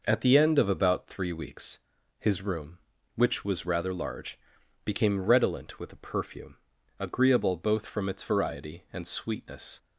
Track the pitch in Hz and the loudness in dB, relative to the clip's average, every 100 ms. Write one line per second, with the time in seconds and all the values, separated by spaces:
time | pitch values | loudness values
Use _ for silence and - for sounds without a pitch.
0 | - 110 127 135 156 151 101 85 92 92 | 0 2 6 6 6 4 2 2 2 2
1 | _ - 90 82 78 - - - _ _ | _ -6 -4 -4 -8 -6 -8 -8 _ _
2 | _ _ 107 92 98 85 76 87 _ _ | _ _ 0 0 -2 -4 -6 -16 _ _
3 | _ - 120 - 101 92 87 85 90 90 | _ 0 0 2 -2 -2 0 0 0 -4
4 | 71 64 - - _ _ _ _ - 104 | -4 -6 -10 -16 _ _ _ _ -6 0
5 | 107 98 95 123 110 78 71 - 87 - | 2 2 4 4 4 -2 -10 -12 -12 -12
6 | - 104 - - 69 69 _ _ _ _ | -6 -4 -4 -12 -14 -18 _ _ _ _
7 | 98 - 131 123 98 87 110 107 - - | -8 2 4 4 2 0 0 0 0 -4
8 | 98 95 - 101 80 73 76 80 _ 92 | -4 -6 -2 0 0 -4 -10 -12 _ -8
9 | 87 - - 110 - 67 - - _ | -4 -4 -4 -6 -8 -10 -10 -12 _